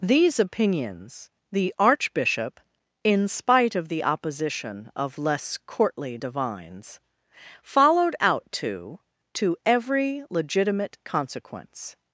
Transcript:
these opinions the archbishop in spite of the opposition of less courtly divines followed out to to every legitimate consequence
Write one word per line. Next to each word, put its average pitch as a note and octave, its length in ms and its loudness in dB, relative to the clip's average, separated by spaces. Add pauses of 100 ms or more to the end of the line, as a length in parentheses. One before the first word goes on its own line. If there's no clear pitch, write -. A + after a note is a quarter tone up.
these C#4+ 360 4
opinions C#3 880 -2 (220)
the - 260 -2
archbishop D#3 800 0 (440)
in G3+ 240 4
spite B3 480 2
of E3 120 -2
the D#3+ 160 -4
opposition C#3+ 920 -4
of C#3 240 -4
less D3 400 -2
courtly C#3 580 -2
divines A2+ 880 -8 (600)
followed E4 560 4
out D#3+ 320 2
to G2+ 480 -8 (340)
to F3+ 320 0
every C4+ 640 0
legitimate G3 760 -2
consequence - 920 -8 (180)